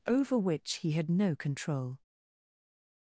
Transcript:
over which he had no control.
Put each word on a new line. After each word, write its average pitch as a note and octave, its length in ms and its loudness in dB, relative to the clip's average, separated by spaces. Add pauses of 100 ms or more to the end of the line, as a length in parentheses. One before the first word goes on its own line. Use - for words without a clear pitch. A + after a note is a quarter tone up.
over B3+ 300 2
which F#3 380 -2
he E3 160 -2
had D#3+ 200 0
no F3+ 260 2
control. C3+ 640 -4 (1200)